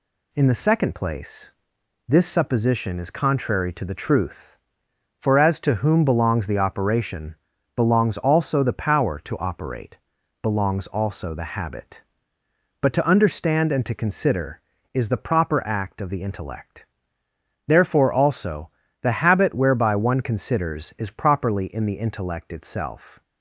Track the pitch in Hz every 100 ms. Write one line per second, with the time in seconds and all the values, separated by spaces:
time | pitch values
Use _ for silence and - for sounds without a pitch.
0 | _ _ _ - 135 120 208 220 - -
1 | 87 73 - - - _ _ _ _ _
2 | - 151 180 175 147 123 117 123 - 87
3 | 87 - 135 135 - 98 90 - 90 95
4 | - 139 85 - - _ _ _ _ _
5 | _ _ 139 135 156 160 - 110 139 160
6 | 143 117 117 117 98 101 95 - 98 113
7 | 107 82 78 80 _ _ _ - 117 117
8 | 113 101 135 160 - 147 127 - - 151
9 | 107 73 - 117 90 85 78 60 50 -
10 | _ _ _ _ 113 107 101 95 - 104
11 | 107 - 87 80 82 - 82 62 _ -
12 | _ _ _ _ _ _ _ _ 139 165
13 | 160 196 208 - 165 156 160 135 120 117
14 | 110 - 147 95 69 - _ _ _ 131
15 | 110 123 - 160 160 147 107 104 95 -
16 | 95 92 98 - 73 60 - - _ _
17 | _ _ _ _ _ _ - 160 180 151
18 | 131 127 143 - 90 76 78 _ _ _
19 | 123 113 165 185 196 120 131 123 110 104
20 | 113 131 123 107 - 117 85 76 - -
21 | 110 - 151 147 123 101 95 110 107 87
22 | 113 - 90 82 _ 80 - 104 73 55
23 | - - _ _